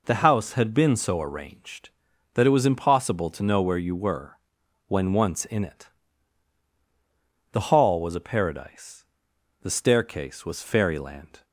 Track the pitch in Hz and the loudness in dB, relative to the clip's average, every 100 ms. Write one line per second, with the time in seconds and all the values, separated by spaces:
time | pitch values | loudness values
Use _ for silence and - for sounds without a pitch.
0 | - 117 160 127 - - 113 113 156 113 | -2 2 4 4 0 -2 0 2 2 2
1 | - 87 73 73 71 - - - - _ | 0 -4 -4 -10 -12 -18 -20 -20 -20 _
2 | _ _ _ - 127 139 135 127 - 135 | _ _ _ 2 4 4 2 2 2 2
3 | - 87 85 - 101 101 90 90 87 90 | 0 -4 -6 -2 0 2 2 -2 -2 -2
4 | 101 73 71 _ _ _ _ _ _ 95 | -4 -4 -10 _ _ _ _ _ _ -2
5 | 92 101 107 80 - 110 95 _ - _ | 2 2 0 -2 -6 -6 -6 _ -20 _
6 | _ _ _ _ _ _ _ _ _ _ | _ _ _ _ _ _ _ _ _ _
7 | _ _ _ _ _ 110 - 156 117 87 | _ _ _ _ _ -6 2 4 4 2
8 | 85 85 - 113 90 71 67 - - - | -4 -6 -4 -2 -2 -4 -16 -20 -20 -20
9 | _ _ _ _ _ _ 95 - 131 120 | _ _ _ _ _ _ -8 -2 2 2
10 | - - 67 - - 78 - 113 92 76 | 2 -8 -10 -10 -10 -10 -2 0 2 -2
11 | 69 71 71 - _ | -8 -16 -20 -20 _